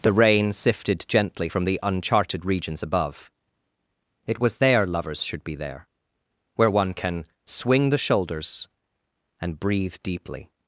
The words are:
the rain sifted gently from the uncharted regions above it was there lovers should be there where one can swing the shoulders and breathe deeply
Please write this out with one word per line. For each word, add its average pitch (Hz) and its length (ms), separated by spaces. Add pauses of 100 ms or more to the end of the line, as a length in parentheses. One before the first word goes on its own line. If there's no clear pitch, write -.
the 107 120
rain 107 380
sifted - 560
gently 101 400
from 90 200
the 92 180
uncharted 95 640
regions 87 380
above 80 480 (960)
it 113 120
was 120 180
there 123 300
lovers 82 360
should - 200
be 78 120
there 71 320 (720)
where 113 100
one 95 240
can 87 320 (200)
swing 135 440
the 139 80
shoulders 87 720 (760)
and 82 200
breathe 98 420
deeply 73 460 (180)